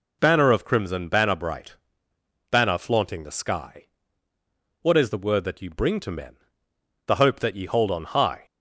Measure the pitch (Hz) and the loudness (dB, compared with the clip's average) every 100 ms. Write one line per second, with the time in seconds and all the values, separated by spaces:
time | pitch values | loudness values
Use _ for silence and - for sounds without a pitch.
0 | _ _ 151 165 139 110 - 120 95 90 | _ _ 2 4 4 4 2 -2 0 -6
1 | 85 107 107 87 85 69 - - _ _ | -2 0 2 0 -4 -8 -14 -20 _ _
2 | _ _ _ _ _ 120 113 87 - 113 | _ _ _ _ _ 0 2 -2 0 0
3 | 98 90 73 - - 90 69 - _ _ | 0 -8 -10 -10 -6 -6 -6 -20 _ _
4 | _ _ _ _ _ _ _ _ 160 156 | _ _ _ _ _ _ _ _ 2 4
5 | 123 101 104 104 92 - 92 78 120 113 | 2 -2 0 0 -2 -8 -12 -2 -2 -2
6 | - 80 65 _ _ _ _ _ _ _ | -6 -10 -12 _ _ _ _ _ _ _
7 | - 95 135 - 117 98 90 117 107 87 | -2 2 2 2 -6 -6 -2 0 0 -2
8 | 80 135 110 65 _ _ | -4 -2 -2 -4 _ _